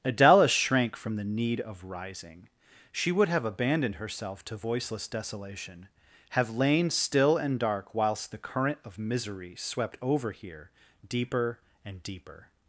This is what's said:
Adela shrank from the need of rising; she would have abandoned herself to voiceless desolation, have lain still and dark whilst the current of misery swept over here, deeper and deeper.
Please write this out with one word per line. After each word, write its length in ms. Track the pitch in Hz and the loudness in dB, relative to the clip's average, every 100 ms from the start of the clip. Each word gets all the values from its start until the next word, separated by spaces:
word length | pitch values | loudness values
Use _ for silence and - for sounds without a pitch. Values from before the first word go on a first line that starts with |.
Adela 440 | 131 117 139 196 147 | -2 8 10 10 8
shrank 480 | - - 131 120 | 4 2 2 2
from 200 | - 113 | -4 -6
the 80 | 107 | -4
need 360 | 101 107 117 117 | -2 -2 0 -2
of 240 | 110 95 | -4 -10
rising; 680 | 92 90 95 92 85 82 104 _ _ - _ | -12 -10 -10 -12 -16 -20 -20 _ _ -20 _
she 200 | - 170 | -4 0
would 180 | 180 196 | 2 4
have 160 | 170 | 2
abandoned 500 | 113 95 127 160 127 | 0 0 0 2 0
herself 480 | 78 107 - 101 98 | -2 -8 -8 -8 -10
to 100 | - | -12
voiceless 520 | 107 113 120 - 107 - | -8 -4 -4 -4 -8 -6
desolation, 840 | 113 107 104 98 101 - 87 95 _ _ _ _ | -8 -6 -10 -10 -12 -14 -16 -20 _ _ _ _
have 180 | 127 113 | 0 0
lain 420 | 113 135 156 170 | 2 2 4 2
still 460 | - - 143 139 165 | 0 0 4 4 4
and 240 | 143 127 | 0 0
dark 340 | 113 101 - | 0 0 -4
whilst 380 | 110 110 107 - | 0 0 0 -8
the 60 | 110 | -14
current 400 | - 131 135 147 | -6 -2 -2 -2
of 160 | 113 95 | -10 -8
misery 560 | 110 123 107 95 90 - | -2 -2 -4 -10 -12 -12
swept 400 | - - 110 - | -8 -4 -4 -4
over 320 | 127 147 120 | -2 -2 -2
here, 380 | - 98 78 78 _ _ _ - | -8 -14 -14 -18 _ _ _ -6
deeper 540 | 123 120 127 117 117 _ _ | -4 0 0 -2 -4 _ _
and 180 | 104 95 | -14 -12
deeper. 480 | - 92 - 76 - _ | -12 -14 -16 -20 -20 _